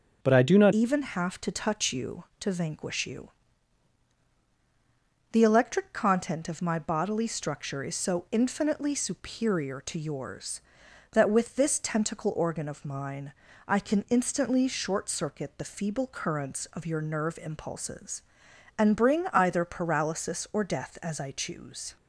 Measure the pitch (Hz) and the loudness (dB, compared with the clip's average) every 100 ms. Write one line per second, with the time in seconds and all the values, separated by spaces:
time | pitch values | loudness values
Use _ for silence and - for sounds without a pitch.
0 | _ _ 135 131 135 196 202 214 233 294 | _ _ 6 8 10 10 8 6 2 2
1 | 269 190 175 - - - 220 208 - 131 | 0 -4 -4 -4 -8 -4 -4 -2 -2 -2
2 | 120 - - _ 208 175 165 151 131 - | -6 -10 -16 _ -4 -2 -4 -4 -6 -6
3 | - 135 - _ _ _ _ _ _ _ | -6 -8 -14 _ _ _ _ _ _ _
4 | _ _ _ _ _ _ _ _ _ _ | _ _ _ _ _ _ _ _ _ _
5 | _ _ _ 226 226 220 254 - - - | _ _ _ 4 8 6 4 -4 -6 -2
6 | 202 185 - 160 160 160 175 165 151 156 | 2 2 0 -6 -6 -4 -2 -2 -2 -2
7 | 185 214 226 - - 143 - 139 131 - | 0 -2 -4 -4 -4 -6 -8 -6 -6 -4
8 | - 175 - 220 254 - 302 294 285 285 | -2 -2 0 0 2 0 -2 0 -2 -2
9 | - 180 - - 226 185 135 135 - 170 | -4 -6 -10 -4 0 0 -2 -8 -8 -8
10 | 151 143 120 98 - - _ - - - | -6 -6 -8 -10 -10 -10 _ -20 -20 -20
11 | _ 220 214 220 233 - 302 - - 214 | _ 4 6 4 2 2 2 2 0 0
12 | 214 214 208 - 170 160 147 143 147 139 | -2 -2 -2 0 0 0 -6 -8 -8 -8
13 | 139 139 143 - - - - 202 - 202 | -8 -8 -12 -16 -20 -20 0 0 2 0
14 | - 247 - - 269 254 262 - - 190 | 2 0 2 -2 2 2 2 -2 -2 -4
15 | - - 151 - 147 - 143 - 202 208 | -2 -4 -6 -6 -12 -8 -12 -6 -4 -2
16 | 254 - 185 151 139 - - 175 165 160 | -6 -4 -2 -2 -4 -8 -10 -8 -6 -4
17 | 156 156 160 - 160 151 - - - - | -2 -2 -4 -4 -10 -10 -10 -10 -10 -12
18 | - - _ _ - - - - 214 214 | -12 -14 _ _ -20 -20 -12 2 4 6
19 | 240 311 359 - 180 175 175 - 170 151 | 4 4 0 0 0 0 -2 -4 0 0
20 | 156 160 - - - 214 185 143 - - | 0 -4 -6 -8 -6 -4 -2 -4 -6 -10
21 | 170 151 139 - - - 117 123 - - | -8 -8 -10 -8 -8 -10 -14 -14 -14 -14